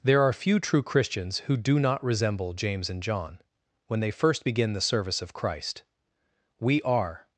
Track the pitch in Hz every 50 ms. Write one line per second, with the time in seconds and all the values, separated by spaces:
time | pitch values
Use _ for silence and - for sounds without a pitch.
0 | - 127 135 143 139 135 117 - - 190 208 208 - - - 151 127 - - 143
1 | - - - 104 90 90 92 - - - 139 123 104 131 143 147 139 131 135 -
2 | - 127 117 104 113 107 104 95 95 90 90 90 107 104 98 95 92 - 92 92
3 | 87 110 107 98 85 78 87 - _ _ _ _ _ _ _ _ _ _ 117 110
4 | 110 107 101 - - 160 147 - - 135 117 117 117 107 104 95 - - 123 110
5 | 95 92 90 - - 87 - - - 101 82 76 - - - - _ _ _ _
6 | _ _ _ _ _ _ _ _ _ _ _ _ 113 123 143 147 - 131 123 120
7 | 95 85 85 - _ _ _